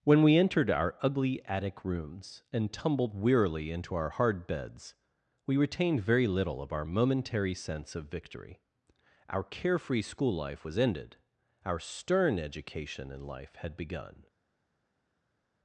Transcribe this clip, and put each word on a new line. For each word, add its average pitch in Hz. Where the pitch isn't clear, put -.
When 151
we 151
entered 165
our 82
ugly 135
attic 95
rooms 87
and 110
tumbled 127
wearily 95
into 87
our 80
hard 98
beds, 62
we 135
retained 147
very 117
little 87
of 69
our 76
momentary 107
sense 78
of 73
victory. -
Our 98
carefree 156
school 123
life 71
was 80
ended. 87
Our 87
stern 170
education 73
in 69
life 67
had 80
begun. 73